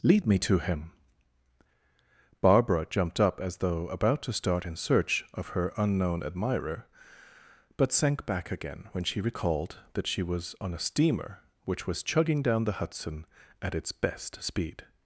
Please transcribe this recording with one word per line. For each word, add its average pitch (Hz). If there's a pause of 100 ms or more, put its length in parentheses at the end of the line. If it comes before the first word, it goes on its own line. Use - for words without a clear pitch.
"Lead 160
me 101
to 92
him!" 80 (1500)
Barbara 95
jumped 87
up 101
as 92
though 85
about 120
to 113
start 87
in 85
search -
of -
her 90
unknown 95
admirer, 87 (880)
but 131
sank 143
back 92
again 80
when 90
she -
recalled 85 (160)
that 95
she -
was 87
on 92
a 87
steamer 147 (260)
which 92
was 87
chugging 156
down 117
the 107
Hudson 78 (360)
at 90
its 80
best -
speed. - (200)